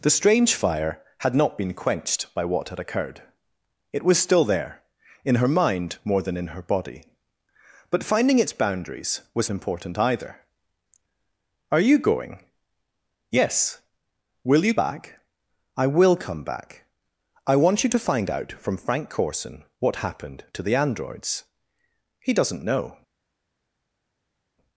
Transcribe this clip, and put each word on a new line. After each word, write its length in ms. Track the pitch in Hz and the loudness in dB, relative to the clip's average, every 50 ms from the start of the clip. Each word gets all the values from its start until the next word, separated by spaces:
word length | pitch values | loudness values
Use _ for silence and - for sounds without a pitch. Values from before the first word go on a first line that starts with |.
The 80 | - - | 2 2
strange 460 | - - - 202 214 240 240 233 - | 0 4 4 4 6 6 4 2 2
fire 460 | - - - 82 78 78 80 78 - - _ _ _ | 0 0 0 0 0 -2 -4 -4 -6 -18 _ _ _
had 160 | - 131 120 | -2 0 2
not 240 | 139 151 127 - - | 4 2 2 0 -2
been 160 | 98 92 90 | -4 -4 -4
quenched 580 | - - 135 110 82 - - - - - - _ | -2 -2 -2 -2 -2 -2 -4 -4 -4 -6 -6 _
by 100 | 90 87 | -4 -2
what 240 | 87 90 85 - - | 0 -2 -2 -4 -6
had 100 | 95 - | -10 -10
occurred. 420 | 92 - - 101 78 67 67 - - _ _ _ _ _ _ _ _ _ _ _ _ _ - | -10 -4 -4 -4 -4 -4 -10 -18 -20 _ _ _ _ _ _ _ _ _ _ _ _ _ -8
It 100 | - - | 0 2
was 140 | 180 180 | 2 2
still 280 | - - - 185 175 143 | 2 4 4 4 4 4
there, 360 | 107 98 85 69 67 - - _ _ _ _ _ - - _ _ | 4 2 0 -2 -6 -12 -20 _ _ _ _ _ -20 -20 _ _
in 120 | 139 123 | 0 2
her 120 | 117 123 | 4 4
mind 520 | 127 151 185 175 131 98 90 90 85 - - _ | 2 2 2 2 2 0 -2 -4 -6 -8 -8 _
more 200 | 104 101 98 90 | 0 0 0 0
than 140 | 95 90 | -2 -4
in 100 | 90 90 | -4 -6
her 160 | 80 80 92 87 | -8 -8 -12 -2
body, 400 | - 104 95 87 65 62 64 - _ _ _ _ _ _ _ _ _ _ _ _ - - - _ _ | -2 -2 -2 -2 -6 -12 -14 -20 _ _ _ _ _ _ _ _ _ _ _ _ -20 -20 -20 _ _
but 120 | - - - | -2 -2 0
finding 360 | - 220 214 247 269 269 247 | 0 2 4 4 4 4 4
its 140 | 208 - - | 2 2 0
boundaries 680 | - 120 101 95 92 82 69 65 60 82 - - - _ _ _ | 0 0 0 0 -2 -6 -8 -10 -8 -6 -6 -6 -6 _ _ _
was 160 | 117 110 - | -2 -2 0
important 480 | 104 92 - 104 90 85 - 92 87 98 | -2 -4 -4 -6 -6 -6 -8 -8 -2 0
either. 420 | 110 127 123 107 - - - - _ _ _ _ _ _ _ _ _ _ _ _ _ _ _ _ _ _ _ _ _ _ _ _ _ _ | 0 0 0 -2 -6 -14 -16 -20 _ _ _ _ _ _ _ _ _ _ _ _ _ _ _ _ _ _ _ _ _ _ _ _ _ _
"Are 80 | 147 156 | 0 2
you 180 | 196 247 294 254 | 4 4 4 4
going?" 460 | - 117 80 64 62 - - - _ _ _ _ _ _ _ _ _ _ _ _ _ _ _ _ _ _ | 4 2 0 0 -4 -10 -14 -18 _ _ _ _ _ _ _ _ _ _ _ _ _ _ _ _ _ _
"Yes." 480 | - 123 220 - - - - - - - _ _ _ _ _ _ _ _ _ _ _ _ _ | 2 2 2 2 0 -4 -4 -4 -6 -12 _ _ _ _ _ _ _ _ _ _ _ _ _
"Will 200 | 123 139 156 175 | 4 4 4 4
you 100 | 220 226 | 2 0
back?" 440 | - 80 71 135 165 - - - _ _ _ _ _ _ _ _ _ _ _ _ | 0 -2 -2 -6 -8 -14 -20 -20 _ _ _ _ _ _ _ _ _ _ _ _
"I 120 | - 131 | 0 0
will 280 | 139 143 165 185 185 180 | 2 4 6 6 6 6
come 280 | 180 - - 85 76 69 | 2 0 -10 -10 -8 -6
back. 420 | 67 62 - - _ - - _ _ _ _ _ _ _ _ _ _ _ _ _ | -8 -8 -8 -12 _ -20 -20 _ _ _ _ _ _ _ _ _ _ _ _ _
I 100 | - 139 | 2 4
want 260 | 139 151 180 202 208 - | 4 6 4 4 2 0
you 60 | 247 | 0
to 160 | - 233 - | 0 0 0
find 260 | - 151 120 98 82 | 0 0 0 0 -2
out 220 | 69 69 - - - | -4 -4 -6 -8 -14
from 240 | - - 104 98 | -8 -4 -4 -4
Frank 320 | 92 - - 123 147 156 - | -4 -2 -2 -2 -2 -4 -6
Corson 560 | - - 92 76 73 - - 58 62 76 - _ _ _ | -4 -2 -2 -2 -4 -8 -10 -10 -14 -16 -20 _ _ _
what 180 | 127 120 - | -2 -2 -2
happened 480 | - - 92 82 - - 69 69 76 - _ - | -2 -6 -6 -6 -8 -14 -14 -14 -16 -18 _ -12
to 100 | - 90 | -6 -2
the 120 | 101 117 | 0 0
androids." 680 | 135 147 143 110 - 69 62 58 - - - - - - _ _ _ _ _ _ _ _ _ _ _ _ _ _ _ | 0 0 -2 -2 -4 -6 -10 -10 -10 -8 -8 -8 -8 -10 _ _ _ _ _ _ _ _ _ _ _ _ _ _ _
"He 120 | _ - 233 | _ 0 0
doesn't 300 | 196 135 - 95 71 73 | 0 0 0 -4 -6 -4
know." 340 | 104 131 127 76 64 - _ _ _ _ _ _ _ _ _ _ _ _ _ _ _ _ _ _ _ _ _ _ _ _ _ _ _ _ _ _ _ _ _ _ _ _ | -2 -2 -2 -4 -6 -12 _ _ _ _ _ _ _ _ _ _ _ _ _ _ _ _ _ _ _ _ _ _ _ _ _ _ _ _ _ _ _ _ _ _ _ _